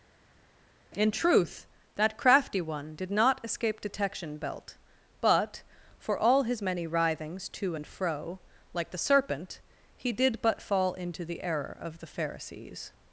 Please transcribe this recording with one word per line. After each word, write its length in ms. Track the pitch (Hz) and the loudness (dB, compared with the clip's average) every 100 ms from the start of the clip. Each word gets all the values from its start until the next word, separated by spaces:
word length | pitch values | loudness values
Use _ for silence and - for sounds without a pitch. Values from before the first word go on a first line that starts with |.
| _ _ _ _ _ _ _ _ _ | _ _ _ _ _ _ _ _ _
In 160 | - 214 | 0 2
truth, 540 | - 339 262 170 - - _ _ | 4 4 6 4 -6 -18 _ _
that 220 | - 214 - | -2 -2 4
crafty 440 | 254 269 - 190 | 6 6 4 -4
one 340 | 160 147 151 | -2 -4 -6
did 180 | 156 180 | -8 -2
not 280 | 202 240 262 | 2 2 2
escape 380 | 220 - 226 214 | -6 -2 -2 -2
detection; 560 | 202 - 202 - 156 151 | -6 -2 -2 -2 -8 -6
belt 400 | 147 - - - _ _ _ _ | -6 -8 -12 -20 _ _ _ _
but, 400 | 226 170 214 - - - - - | 4 4 2 -8 -20 -20 -20 -10
for 200 | - 214 | -4 2
all 260 | 233 269 | 4 4
his 180 | 233 233 | 2 -2
many 260 | 190 180 165 | -2 -2 0
writhings 600 | 165 165 156 156 185 - | 2 2 0 -6 -8 -10
to 260 | - 190 | -4 -4
and 140 | 160 147 | -4 -8
fro, 540 | - 180 147 165 185 - - - | -4 -2 -2 -6 -10 -14 -20 -8
like 180 | 175 170 | -6 -4
the 80 | 175 | -6
serpent, 600 | - 277 269 143 180 - - _ - _ | 2 2 2 -6 -6 -14 -18 _ -20 _
he 160 | 247 | -4
did 280 | 208 262 226 | 2 2 4
but 220 | 226 - | 0 0
fall 320 | - 196 185 | 0 2 2
into 300 | 185 175 170 | 0 -6 -6
the 180 | 165 170 | -8 -6
error 340 | 180 156 - - | -2 -2 -4 -8
of 180 | 170 160 | -10 -10
the 80 | 156 | -12
Pharisees. 840 | - 143 - - - 113 175 - _ _ | -6 -6 -6 -12 -12 -12 -12 -14 _ _